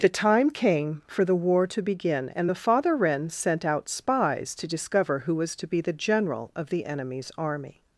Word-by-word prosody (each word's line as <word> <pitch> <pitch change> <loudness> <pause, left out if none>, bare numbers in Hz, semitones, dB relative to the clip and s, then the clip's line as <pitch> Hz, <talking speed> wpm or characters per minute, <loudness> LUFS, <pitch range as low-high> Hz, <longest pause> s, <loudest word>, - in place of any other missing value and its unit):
The 195 - +7
time 215 +8 +4
came 155 - 0
for 195 - +1
the 185 0 +3
war 180 +1 +3
to 215 +4 -4
begin, 175 -10 -2
and 175 +1 0
the 185 - +1
father 255 - +3
wren 160 - +1
sent 165 0 -1
out 150 -2 -1
spies 260 -4 0
to 175 - -8
discover 165 -2 0
who 165 +4 -2
was 165 0 -2
to 185 - -8
be 170 0 0
the 175 +1 -2
general 160 - -1
of 165 -3 -7
the 175 -3 -3
enemy's 130 -3 -7
army. 150 -3 -6
175 Hz, 205 wpm, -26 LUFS, 150-195 Hz, -, The